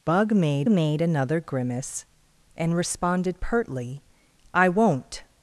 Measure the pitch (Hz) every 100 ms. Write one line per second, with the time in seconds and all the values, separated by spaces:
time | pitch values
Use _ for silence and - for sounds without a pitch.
0 | - 175 214 214 156 143 147 190 156 151
1 | 170 156 131 165 - 131 123 123 - -
2 | - _ _ _ _ - 165 170 170 -
3 | 180 180 180 175 - 233 - 131 120 139
4 | _ _ _ _ - 170 185 185 226 135
5 | - - - _